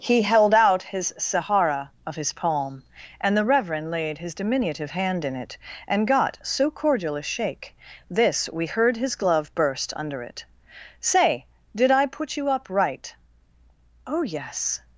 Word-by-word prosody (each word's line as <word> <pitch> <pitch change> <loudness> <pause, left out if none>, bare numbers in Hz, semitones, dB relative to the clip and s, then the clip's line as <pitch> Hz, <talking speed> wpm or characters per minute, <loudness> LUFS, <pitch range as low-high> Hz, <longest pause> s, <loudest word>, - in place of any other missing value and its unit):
He 240 -2 +4
held 215 0 +6
out 190 -4 +6
his 190 -3 -4
Sahara 165 -7 +1 0.2
of 155 - -7
his 150 -2 -2
palm, 140 -5 -3 0.4
and 200 +1 +2
the 210 - +3
Reverend 165 - +1
laid 160 -2 -3
his 170 0 -8
diminutive 195 - -2
hand 185 0 -2
in 135 -2 -4
it, 125 -1 -10 0.3
and 210 +2 +1
got 270 0 +2
so 275 +3 0
cordial 245 - -1
a 145 - -6
shake - - -5 0.3
this - - +2
we 165 0 -4
heard 230 +7 +2
his 260 +1 -2
glove 165 -6 +1
burst 145 -4 0
under 145 -4 -6
it. 120 - -12 0.6
"Say, - - +3 0.3
did 255 +4 +4
I 270 +1 +5
put 300 +2 -7
you 285 -1 -3
up 265 -6 -1
right?" 190 -8 -1 0.9
"Oh, - - -2
yes." 65 - -3
185 Hz, 160 wpm, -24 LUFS, 155-230 Hz, 0.9 s, held